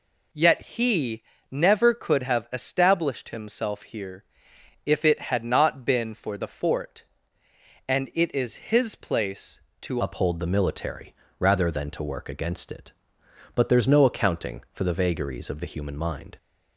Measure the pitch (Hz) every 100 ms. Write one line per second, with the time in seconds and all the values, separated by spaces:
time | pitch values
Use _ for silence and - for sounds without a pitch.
0 | _ _ _ 151 165 156 - - 247 196
1 | 123 110 _ _ _ 139 170 202 240 233
2 | - 143 127 120 - 123 - - 180 190
3 | 151 - - 117 107 - 107 104 - 110
4 | 95 92 _ _ _ - - _ - 147
5 | 156 151 - 123 117 127 151 135 123 123
6 | 113 107 110 101 110 - 170 113 - -
7 | _ _ _ _ _ _ _ _ - 135
8 | 135 165 170 139 123 - - 233 233 -
9 | - 127 101 98 - - _ _ - 123
10 | 95 - 90 85 85 98 90 - - 69
11 | - _ _ _ 92 95 85 76 73 -
12 | 73 67 - 69 82 90 - - - _
13 | _ _ _ - - - 113 123 117 147
14 | 131 - 101 87 69 58 - - 92 85
15 | 90 80 69 62 - 76 76 - 73 71
16 | 82 73 58 - _ _ _